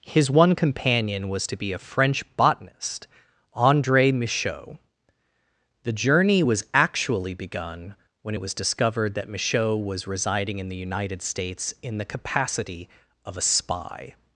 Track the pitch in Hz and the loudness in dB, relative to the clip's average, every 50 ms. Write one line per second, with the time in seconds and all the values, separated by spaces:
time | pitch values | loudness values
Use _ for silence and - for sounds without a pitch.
0 | _ - - 156 147 131 131 156 165 180 180 - 175 151 131 - - 131 120 120 | _ 2 2 4 4 6 6 6 8 8 6 2 2 0 0 0 0 0 2 2
1 | 110 104 101 98 98 98 98 95 - - - 101 104 98 92 87 - - - - | 0 -2 -4 -4 -4 -4 -4 -4 -4 -6 -6 -6 -4 -6 -6 -6 -10 -6 0 2
2 | 135 135 135 - - _ _ - 117 147 139 - 95 87 _ _ - - - - | 2 2 2 -2 -6 _ _ 2 2 2 2 0 -10 -20 _ _ -10 -10 -10 -10
3 | - _ _ - _ _ _ _ _ _ _ 120 120 131 147 151 131 123 131 131 | -14 _ _ -20 _ _ _ _ _ _ _ 4 4 6 6 6 4 4 4 6
4 | 131 135 135 123 117 110 - - - 101 78 73 - - - - _ _ _ _ | 6 6 4 2 -2 -2 -4 -4 -4 -4 -6 -8 -14 -16 -18 -18 _ _ _ _
5 | _ _ _ _ _ _ _ _ _ _ _ _ _ _ _ _ _ 120 113 104 | _ _ _ _ _ _ _ _ _ _ _ _ _ _ _ _ _ -4 -4 0
6 | 117 135 143 170 190 202 202 185 160 123 113 101 - _ - 135 151 165 - - | 2 4 6 6 6 6 6 6 6 4 4 2 0 _ 4 4 4 4 0 -4
7 | - - 120 95 92 95 92 92 95 87 - 92 85 85 82 85 85 95 104 _ | -2 -2 -2 -2 -2 -4 -6 -8 -10 -8 -6 -8 -8 -8 -10 -12 -12 -14 -16 _
8 | _ _ _ _ _ 107 107 101 95 95 - - 95 - - - 127 117 113 117 | _ _ _ _ _ -8 -6 -6 -6 -8 -6 -4 -4 -4 0 2 0 2 2 0
9 | 107 104 101 107 101 107 107 95 - - - 120 110 110 110 107 104 98 95 92 | -2 0 -2 -4 -6 -6 -6 -6 -4 0 0 2 2 2 0 0 -2 -4 -4 -6
10 | - 98 95 92 - 101 98 104 101 104 101 98 92 92 92 90 92 92 95 98 | -6 -6 -6 -2 -2 0 0 0 -2 -4 -6 -6 -6 -8 -8 -8 -6 -6 -4 -4
11 | 101 95 95 92 - - - - 92 92 90 - - - - _ - 127 110 104 | -4 -4 -6 -8 -8 -8 -6 -4 -6 -6 -6 -8 -10 -10 -10 _ -10 -8 -6 -6
12 | 101 - - 120 _ - - 139 131 - - - 110 - 90 85 90 _ _ _ | -6 -6 -8 -10 _ -2 0 0 0 0 -2 -6 -6 -6 -8 -12 -12 _ _ _
13 | _ _ _ _ _ 104 92 92 - - - - - - 90 90 85 - 50 - | _ _ _ _ _ -10 -6 -4 -2 0 0 -2 0 -2 -4 -4 -4 -10 -12 -12
14 | 62 - - _ _ _ _ | -14 -16 -18 _ _ _ _